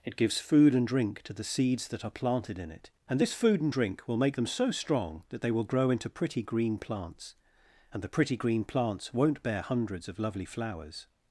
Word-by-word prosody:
It - - -9
gives 110 -3 +2
food 150 -2 +8
and 125 -2 +3
drink 115 -5 0
to - - -11
the 110 - -9
seeds 125 0 0
that - - -8
are 110 - -6
planted 125 -6 -2
in 85 -3 -10
it, 80 - -19 0.2
and 130 - 0
this - - +3
food 220 -6 +4
and 155 -1 +1
drink 120 -9 -2
will 120 -2 -1
make 135 +2 +2
them 120 -3 -1
so 250 0 +1
strong 90 - -2
that - - -9
they 120 - 0
will 115 0 +1
grow 130 +5 +2
into 125 -3 0
pretty 155 -8 -3
green 115 0 -1
plants. 100 -6 -9 0.6
And - - -7
the - - -7
pretty 140 -5 +1
green 115 -1 0
plants 120 -3 -3
won't 145 +3 +2
bear 110 -6 -2
hundreds 105 -7 -3
of - - -11
lovely 105 -4 -4
flowers." 95 -11 -8
115 Hz, 225 wpm, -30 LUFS, 105-130 Hz, 0.6 s, food